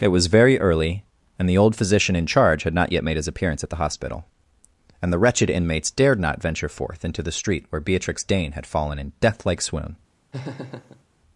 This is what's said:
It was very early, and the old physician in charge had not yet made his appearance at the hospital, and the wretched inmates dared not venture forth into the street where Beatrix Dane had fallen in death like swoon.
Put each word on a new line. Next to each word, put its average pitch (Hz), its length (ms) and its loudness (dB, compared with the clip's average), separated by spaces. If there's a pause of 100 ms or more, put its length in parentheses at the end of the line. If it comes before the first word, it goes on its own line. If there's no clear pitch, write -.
It 104 80 4
was 90 160 4
very 117 340 6
early, 85 440 0 (340)
and 92 100 0
the 90 120 4
old 110 160 6
physician 98 400 2
in 85 100 0
charge 82 380 2
had 82 100 -2
not 87 180 0
yet 82 120 0
made 80 140 -2
his 76 100 -4
appearance 85 360 -4
at - 80 -8
the - 60 -8
hospital, - 520 -6 (760)
and 87 100 -2
the 87 60 0
wretched 113 320 2
inmates 82 420 -2
dared 131 300 2
not 76 200 -2
venture 80 280 -4
forth - 340 -10
into 82 180 -6
the 78 120 -6
street 90 360 -4
where 76 120 -4
Beatrix 87 420 -2
Dane 85 300 -2
had 71 120 -10
fallen 73 320 -4
in 71 220 -10
death 110 260 0
like 90 140 0
swoon. - 380 -8 (1400)